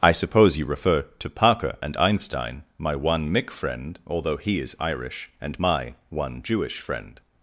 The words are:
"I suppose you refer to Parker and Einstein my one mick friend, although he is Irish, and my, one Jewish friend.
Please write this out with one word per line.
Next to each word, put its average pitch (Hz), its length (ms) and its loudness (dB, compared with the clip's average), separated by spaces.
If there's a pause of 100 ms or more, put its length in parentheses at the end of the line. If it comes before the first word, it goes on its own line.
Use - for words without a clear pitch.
"I 85 100 8
suppose 95 440 6
you 76 80 -2
refer 71 380 2 (160)
to - 100 -10
Parker - 520 2
and 73 160 -6
Einstein 71 640 0 (160)
my 78 160 -2
one 78 360 0
mick 123 200 0
friend, 67 560 -6
although 78 300 -2
he 98 220 -2
is 65 200 -6
Irish, 65 500 -6 (100)
and 73 220 -8
my, 71 360 0 (140)
one 67 320 -6
Jewish 90 380 -2
friend. 57 400 -10 (240)